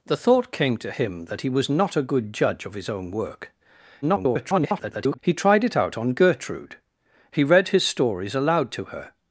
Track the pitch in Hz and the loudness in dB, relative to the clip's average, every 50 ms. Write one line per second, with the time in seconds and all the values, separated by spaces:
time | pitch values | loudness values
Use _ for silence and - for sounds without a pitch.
0 | _ - 151 - - 240 254 254 240 - - - 151 131 117 110 - 101 - - | _ -2 -4 0 4 4 4 4 2 -2 -2 0 0 0 0 -2 -4 -8 -2 -2
1 | 127 101 87 85 85 - - - - 135 127 139 131 - 143 160 196 180 - 160 | -2 -2 -2 -8 -8 -8 -8 -4 -4 -2 0 0 0 0 2 0 0 0 0 -4
2 | 135 127 147 131 113 104 104 - 143 117 90 - - - 104 104 90 - 110 95 | -2 0 0 -2 -2 -2 -2 0 0 0 0 -4 -10 -12 -10 -8 -8 -6 -6 -6
3 | 92 87 92 110 101 73 - _ - - _ _ _ _ _ - - - - - | -6 -6 -6 -6 -6 -6 -8 _ -18 -18 _ _ _ _ _ -20 -20 -20 -14 -6
4 | 139 151 196 190 185 131 117 113 - - 196 190 143 - 208 - - 107 - 107 | -2 0 0 2 0 0 0 0 -2 0 0 0 0 0 -2 -4 -4 -10 -8 -2
5 | - 135 147 - - 180 175 - - 196 208 214 233 233 - 135 104 85 - 113 | -2 -2 -4 0 -2 -2 -2 2 4 4 4 4 2 2 0 0 0 0 -2 -2
6 | 117 123 127 - 185 180 147 - - - - - 71 - - _ _ _ _ _ | -2 -2 2 4 4 4 4 2 -4 -10 -10 -10 -10 -14 -20 _ _ _ _ _
7 | _ _ _ _ _ _ - 156 143 139 170 185 190 - - 185 - - - - | _ _ _ _ _ _ 0 0 4 6 6 6 6 4 0 2 2 0 0 0
8 | 139 120 101 90 98 101 117 135 135 156 165 170 135 107 - - 98 - - 71 | 0 0 0 -2 -6 -4 -2 0 0 2 2 0 0 -2 -6 -10 -10 -8 -10 -12
9 | 71 - _ _ _ _ | -12 -14 _ _ _ _